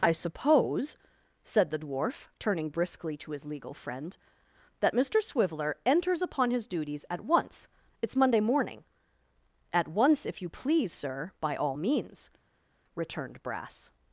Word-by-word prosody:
'I 165 - +8
suppose,' 275 - +3 0.5
said 205 -7 +4
the 155 0 -3
dwarf, 145 - -4
turning 165 -7 0
briskly 165 -1 -2
to 155 - -11
his 145 -1 -5
legal 150 -2 -8
friend, 150 - -8 0.6
'that - - +3
Mister 275 - +4
Swiveller 165 - 0
enters 350 +7 +4
upon 260 -8 +1
his 240 -2 0
duties 150 -4 -3
at 175 - -4
once? 340 +3 +1 0.3
It's 230 +2 -2
Monday 260 -4 +6
morning.' 245 +7 +1 0.9
'At 170 -3 +3
once, 270 - +5
if - - -6
you 180 - -5
please, 275 - +1
Sir, 145 +4 -2
by 155 -2 -1
all 140 -2 -1
means,' 200 - -1 0.6
returned - - -6
Brass. - - -4
180 Hz, 145 wpm, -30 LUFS, -, 0.9 s, I